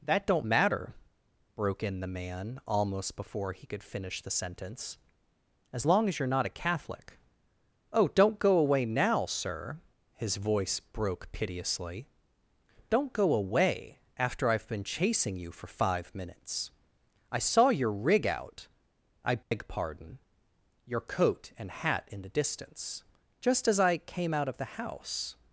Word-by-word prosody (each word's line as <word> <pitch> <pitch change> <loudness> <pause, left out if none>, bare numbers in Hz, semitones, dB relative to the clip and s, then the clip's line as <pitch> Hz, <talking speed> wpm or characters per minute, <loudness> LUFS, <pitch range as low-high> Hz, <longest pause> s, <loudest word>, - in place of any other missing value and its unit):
"That 195 +7 +2
don't 165 - +2
matter," 110 +1 +3 0.6
broke 100 -1 -1
in 95 -3 -3
the 95 - -5
man, 90 +7 -7
almost 100 -2 -1
before 100 -2 -5
he 95 - -19
could 105 -1 -8
finish 95 -2 -6
the - - -11
sentence. 90 -1 -4 0.8
"As 125 +3 -3
long 195 +7 +6
as 180 - -2
you're 135 - +1
not 130 0 +2
a - - -8
Catholic. 170 -3 -3 0.7
Oh, - - +5
don't 205 +2 +6
go 195 -3 +6
away 140 -4 +4
now, 110 -1 +2
sir!" 155 +2 -4 0.3
His 110 -5 -2
voice 100 -1 0
broke 100 -6 -5
piteously. 90 - -4 0.8
"Don't 250 +4 +2
go 195 -8 +3
away 100 -3 +1 0.2
after 125 0 +1
I've 110 -2 +1
been 105 -4 -4
chasing 170 - +1
you 85 -1 -9
for - - -14
five 90 -2 -1
minutes 90 -3 -6 0.6
I - - 0
saw 235 +4 +7
your 130 - +2
rig 145 - +3
out - - -5 0.6
I - - +2
beg - - -5
pardon, - - -7 0.7
your - - -2
coat - - 0
and - - -10
hat - - -1
in 100 - -9
the 95 +2 -14
distance 150 -1 -3 0.4
just 250 -1 +3
as 210 -3 +5
I 180 -3 +6
came 170 0 -4
out 145 -2 0
of 130 - -5
the - - -7
house. - - -5
115 Hz, 155 wpm, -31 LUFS, -, 0.8 s, saw